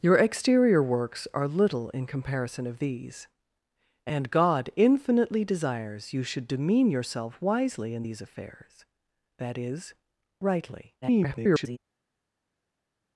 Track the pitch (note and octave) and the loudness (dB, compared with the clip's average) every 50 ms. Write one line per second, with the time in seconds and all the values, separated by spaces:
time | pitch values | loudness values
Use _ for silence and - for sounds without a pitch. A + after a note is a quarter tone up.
0 | - F3 F#3 - - - - - - C4 B3+ B3+ B3 A#3+ G3 D#3 C#3 B2+ B2 A#2+ | 6 6 6 6 6 4 2 0 2 4 6 6 6 6 6 4 4 2 0 0
1 | A#2+ A#2 - - - - - C#3 C#3+ C#3+ D3+ F#3 G#3 G3 - A#2+ A#2 - - C3 | -2 -4 -8 -12 -14 -6 -4 -2 -2 -2 2 2 2 2 2 -2 -6 -6 -6 -8
2 | B2+ - - C3+ B2+ C3+ C3+ C3+ B2 A#2 - - B2+ A#2+ A#2+ A#2+ D3 C#3+ B2+ A#2+ | -6 -4 -6 -6 -4 -4 -4 -4 -4 -6 -6 -6 -8 -8 -6 -4 -4 -4 -4 -8
3 | B2+ B2 - - - _ _ _ _ _ _ _ _ _ _ _ _ _ _ _ | -10 -14 -14 -16 -20 _ _ _ _ _ _ _ _ _ _ _ _ _ _ _
4 | _ - D3+ C#3+ C3+ A#2 - D#3+ F3 F3+ D#3+ C3+ B2+ - _ - G#3+ B3 C#4 C4+ | _ -4 -4 -4 -4 0 2 2 4 4 2 0 -2 -4 _ 4 6 6 6 4
5 | - - A#3+ A#3 A#3 - G#3 A3 G#3+ G3 G3 E3+ D#3+ C#3 B2 A#2 A2 G#2+ G#2 G#2 | 2 2 2 2 2 2 0 -2 0 0 -2 -2 0 -2 -2 -4 -6 -8 -10 -12
6 | - - - C3 B2+ - - C#3 B2 A#2 C#3 C3 C#3+ E3 G#3+ B3+ C4+ A3 D3 B2 | -12 -6 -6 -4 -4 -4 -6 -8 -4 -4 -4 -2 0 2 4 4 4 4 2 0
7 | A#2+ - - B2 A2+ A#2 A#2+ - F3+ F#3+ G#3+ B3 C4 C4 - - A2 A2+ A#2 A#2 | -2 -4 -6 -6 -8 -8 -10 -4 -2 -2 0 0 -2 -2 -4 -6 -6 -6 -6 -6
8 | A#2 A2+ A2 G#2+ G#2+ - _ - F#2+ - - - - _ _ - _ _ _ _ | -6 -8 -10 -10 -14 -14 _ -14 -14 -14 -16 -20 -20 _ _ -20 _ _ _ _
9 | _ _ _ _ _ _ _ _ B2+ A#2+ A#2+ B2 A#2+ B2 C3 E3 - - - _ | _ _ _ _ _ _ _ _ -10 -8 -6 -6 -6 -6 -8 -8 -10 -16 -20 _
10 | _ _ _ _ _ _ _ _ F#3+ G3 F#3 F3 - - - - - - _ _ | _ _ _ _ _ _ _ _ -2 0 0 0 -2 -6 -16 -16 -16 -20 _ _
11 | - B3+ B3 G#3+ E3+ C3+ C#3 - - G#3 D#3+ C#3+ - B2 B2 - _ _ _ _ | 0 2 4 4 4 2 -2 0 2 2 2 2 2 -4 -8 -10 _ _ _ _
12 | _ _ _ _ _ _ _ _ _ _ _ _ _ _ _ _ _ _ _ _ | _ _ _ _ _ _ _ _ _ _ _ _ _ _ _ _ _ _ _ _
13 | _ _ _ | _ _ _